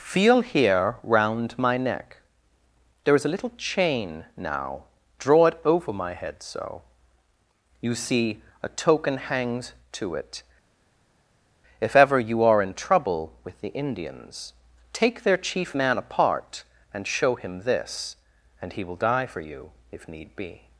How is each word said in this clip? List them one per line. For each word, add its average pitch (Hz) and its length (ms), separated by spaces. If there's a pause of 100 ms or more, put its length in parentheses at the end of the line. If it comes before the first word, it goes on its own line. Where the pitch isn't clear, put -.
Feel 233 400
here 104 640
round 113 540
my 127 200
neck, 127 400 (880)
there 143 100
is 135 80
a 151 60
little 208 260
chain 113 720 (100)
now, 69 480 (360)
draw 160 260
it 165 180
over 165 300
my 90 200
head 82 300
so. - 380 (1000)
You 120 160
see 117 460 (200)
a - 60
token 156 480
hangs 123 580 (200)
to 87 220
it; - 280 (1400)
if 110 160
ever 139 240
you 113 240
are 110 180
in 95 120
trouble 87 580 (140)
with 92 160
the 104 100
Indians, 87 800 (400)
take - 320
their 190 140
chief - 360
man 131 260
apart - 680 (280)
and 101 140
show 127 300
him 90 280
this, - 520 (440)
and 90 140
he 101 100
will 87 120
die 123 320
for 92 160
you 76 300 (200)
if - 160
need 78 300
be. 90 240 (200)